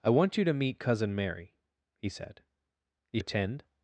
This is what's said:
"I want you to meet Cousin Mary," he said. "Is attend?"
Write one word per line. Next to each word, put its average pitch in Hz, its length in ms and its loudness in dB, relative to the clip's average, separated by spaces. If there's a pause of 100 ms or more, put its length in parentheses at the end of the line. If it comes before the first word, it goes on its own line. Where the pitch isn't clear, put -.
"I 110 60 4
want 160 280 4
you 214 60 2
to 170 100 2
meet 135 260 0
Cousin 107 360 0
Mary," 98 400 -4 (420)
he 101 120 -4
said. - 320 -12 (680)
"Is 110 120 -4
attend?" 107 480 -4 (180)